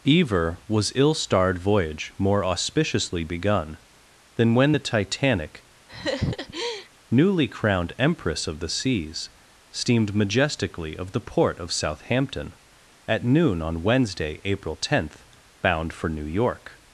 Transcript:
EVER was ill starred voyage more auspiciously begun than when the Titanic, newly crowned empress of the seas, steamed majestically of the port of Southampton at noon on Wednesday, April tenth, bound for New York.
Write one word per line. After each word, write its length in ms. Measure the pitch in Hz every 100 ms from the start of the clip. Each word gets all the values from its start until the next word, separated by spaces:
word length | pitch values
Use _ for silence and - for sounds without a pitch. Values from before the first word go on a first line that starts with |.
EVER 540 | 135 165 147 95 82 87 -
was 240 | 107 101
ill 180 | - 143
starred 460 | 156 - 98 92 90
voyage 520 | 95 104 80 76 - -
more 260 | 98 101
auspiciously 800 | 92 87 - - 156 107 - 87
begun 540 | 80 87 95 104 78 78 - - - _ _ -
than 180 | 113
when 180 | 117 139
the 80 | 143
Titanic, 880 | - 113 95 - 139 107 76 - - - - - - 285 - - 302 320 480 427 - _ _
newly 360 | 117 185 185 117
crowned 460 | - 110 95 85 -
empress 480 | 139 175 87 76 -
of 120 | 76
the 100 | 82
seas, 600 | - 131 117 78 82 - - - - _
steamed 460 | - - 120 104
majestically 840 | 101 104 110 143 - 90 - 78 80
of 140 | 92
the 100 | 123
port 380 | - - 127 -
of 120 | 85
Southampton 840 | - 80 76 - 123 139 - 73 - _ - _ _ -
at 160 | 110
noon 380 | 120 147 160 85
on 220 | 80 82
Wednesday, 580 | 90 131 117 - 76 78
April 300 | 98 98 80
tenth, 500 | 78 - 143 78 - - - - _
bound 320 | 98 80 82
for 160 | - 87
New 160 | 78
York. 560 | 76 90 120 73 - - -